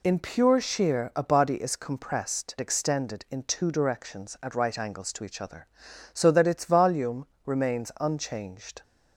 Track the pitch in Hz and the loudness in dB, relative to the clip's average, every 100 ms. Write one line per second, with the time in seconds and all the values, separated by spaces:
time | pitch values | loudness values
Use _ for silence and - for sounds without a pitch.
0 | 180 180 - - 247 262 - - 180 127 | 2 0 -2 4 6 4 2 0 2 2
1 | 120 - 139 143 139 131 127 - - 135 | -2 -4 4 4 4 0 -4 -6 -6 -8
2 | - 127 98 - - - 123 - - 139 | -4 -4 -4 -8 -8 -10 -4 -2 2 0
3 | 123 107 - 135 - - 175 151 139 117 | -2 -8 -8 -8 -6 -2 0 2 0 0
4 | - 101 95 - 131 123 120 117 107 95 | -8 -14 -14 -12 -6 -2 -2 -2 -8 -6
5 | 92 - 101 - 98 80 - _ - - | -10 -10 -10 -10 -12 -12 -20 _ -20 -20
6 | - - 170 156 165 170 - 175 185 165 | -16 4 6 6 4 0 2 6 6 2
7 | 120 123 143 _ - 135 131 120 113 - | -2 -4 -12 _ -4 0 0 0 -6 -4
8 | 151 151 - 113 101 92 - - _ _ | -2 -2 -6 -8 -8 -12 -16 -18 _ _
9 | _ | _